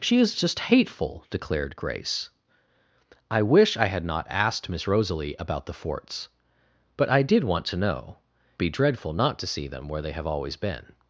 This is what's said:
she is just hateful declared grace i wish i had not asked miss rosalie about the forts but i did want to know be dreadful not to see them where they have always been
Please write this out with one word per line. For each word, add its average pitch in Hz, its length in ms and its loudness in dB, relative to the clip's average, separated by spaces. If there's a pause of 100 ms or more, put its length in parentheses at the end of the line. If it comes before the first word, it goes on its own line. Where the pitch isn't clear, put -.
she - 160 2
is 233 160 4
just - 380 -2
hateful 202 580 2
declared 71 460 -4
grace - 560 -6 (960)
i 110 140 4
wish 180 340 6
i 113 80 4
had 98 180 -2
not 82 280 -2
asked 107 360 0
miss 87 200 -4
rosalie 90 500 0
about 80 300 -4
the - 100 -10
forts - 500 -8 (720)
but 143 120 2
i 135 120 6
did 180 220 4
want 90 240 0
to - 100 -4
know 80 400 -2 (400)
be - 140 0
dreadful 135 420 0
not 117 260 0
to - 80 -6
see 71 220 -6
them 67 180 -10
where 76 160 -4
they 76 100 -4
have 78 140 -6
always 71 300 -4
been 82 380 -8 (140)